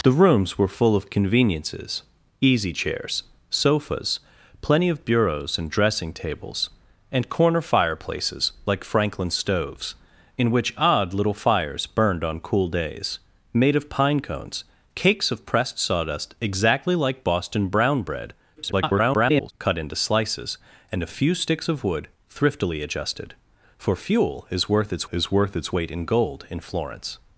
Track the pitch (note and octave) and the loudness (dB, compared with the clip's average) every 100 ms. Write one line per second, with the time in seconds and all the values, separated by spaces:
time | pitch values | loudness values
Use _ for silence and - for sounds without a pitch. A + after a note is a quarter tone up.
0 | C3 C3+ F#3+ A#2+ F#2 - G2 - A#2 G#2 | 4 6 6 6 2 0 -2 2 2 2
1 | - G2+ G2 A#2 A#2+ D#2 - - - - | 0 -2 2 4 4 0 -6 -10 -10 -12
2 | - _ _ _ C3+ B2 G2 D2+ - C#2+ | -12 _ _ _ 2 4 0 -2 -4 -4
3 | - - - - _ - C#3 D3 - - | -6 -8 -10 -20 _ 0 2 2 -2 -6
4 | - - _ - - - - D3+ F3+ D3+ | -4 -6 _ -20 -20 -10 0 2 2 -2
5 | - A#2 G2+ D2 C#2+ - D#2+ - G#2+ - | 0 2 2 0 -4 -6 -2 2 2 2
6 | E2 - D#2+ C#2+ - - - - _ _ | -6 -6 -8 -8 -10 -8 -8 -8 _ _
7 | _ C3+ A#2 - E3 E3 - A2 E2+ D#2 | _ -4 -4 2 2 2 2 2 2 -2
8 | - D2+ - C#2+ - - - G2 - A2+ | -6 -6 -6 -4 -6 -4 -2 -2 0 0
9 | G#2 - F2+ - - F#2 C#2+ - - - | 0 -2 -4 -2 -2 -2 -2 -8 -12 -12
10 | - _ _ - A#2+ A#2+ A2+ - D#3+ C3+ | -20 _ _ -2 2 2 0 0 2 2
11 | F#2 G2 G#2 G2+ B2 G2+ D2+ C2 - - | 0 0 0 2 2 2 0 -6 -4 2
12 | A2 F2 E2 D#2+ - G#2 F#2 E2+ D#2 B1 | 2 2 -2 -4 -2 0 2 -2 -4 -6
13 | - - _ _ _ A#2 C3+ C#3+ C#3+ - | -8 -10 _ _ _ 2 4 2 -2 0
14 | C#3 D3 - C#2 - - - _ _ - | 2 0 -2 -8 -8 -12 -14 _ _ 0
15 | F#3 G#3+ - A2+ - A#2 B2+ - - F2 | 2 2 -2 -4 -2 -2 -2 -4 -2 -2
16 | D#2+ D2+ - - A2 F#2+ A2 C3+ - F3+ | -2 -6 -8 -6 -4 2 2 2 0 0
17 | C3+ C3 - F2 - G#2+ G2 G#2 B2 C#3+ | 0 -2 0 0 0 -2 2 2 2 0
18 | F2 C2+ A1+ - _ - - G2 F#2 G2 | -2 -8 -10 -16 _ -14 -2 0 2 4
19 | A#2 B2 A#2+ D3 - _ G#2 E2 D2+ - | 4 4 4 2 0 _ 0 0 -2 -4
20 | - G#2+ G#2+ - A#1+ - - - _ G2 | 0 0 0 -6 -8 -12 -16 -20 _ -4
21 | E2 - C#3+ F3+ - D#3+ - D3+ G2+ D#2 | -4 0 0 0 -2 -2 -2 -2 -2 -2
22 | - _ _ - C#3+ - F#2 D#2 D2 D2+ | -6 _ _ 0 0 2 -2 -2 -4 -4
23 | C#2 - - - _ _ _ _ - F#2 | -6 -8 -12 -16 _ _ _ _ -2 -2
24 | - A3+ G#2 C2+ - F#2 - G#2 G#2 F2 | 0 2 2 -2 -6 -4 2 2 2 -4
25 | - F2+ - G2 G2 F2 - F2+ E2 E2 | -4 -4 2 2 2 0 -2 -2 -2 -4
26 | E2 A2+ F#2 C#2 - E2+ - F#2 C#2+ A1 | 0 0 0 -4 -8 -10 -4 -6 -6 -8
27 | - - _ | -12 -14 _